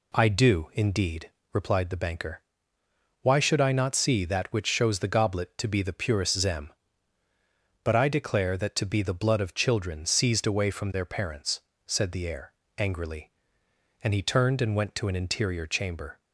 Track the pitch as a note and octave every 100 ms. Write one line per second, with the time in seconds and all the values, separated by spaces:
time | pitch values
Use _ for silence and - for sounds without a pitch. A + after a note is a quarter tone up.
0 | _ - A2+ F#2+ C3 F2 D#2+ - G#2 G2
1 | F#2 D#2+ - _ _ G#2 - F#2+ F2+ F2+
2 | F2 E2+ D#2+ - _ _ _ _ _ _
3 | _ _ B2+ C#3+ - D3+ C3+ C3 C3 -
4 | - A2+ F2 F#2+ F#2+ A2 - - A#2 G2+
5 | G2+ A2+ A2 F#2 F2+ - A2 G2+ F#2+ -
6 | - G#2+ F2 F#2+ F#2+ D#2+ D2 _ _ _
7 | _ _ _ _ _ _ _ _ A#2+ A2+
8 | C#3+ D3 - G#2+ F#2 F#2 G2+ - G2+ G#2+
9 | G2 F2+ A2 G#2+ F#2+ - - A2+ F2+ D#2
10 | D#2+ - B2+ A2 A2 G2+ G2+ - G2+ F#2+
11 | F2+ - F2+ D2 - - _ _ - -
12 | G2 F#2 E2+ D2 - _ _ - G2+ F2
13 | E2 D#2 - _ _ _ _ _ _ _
14 | A2+ G2+ - C3 B2+ C3 A#2 G#2 G#2 -
15 | G2+ F#2 F2+ - G2+ F2 D#2+ - F#2+ D#2+
16 | D2 - _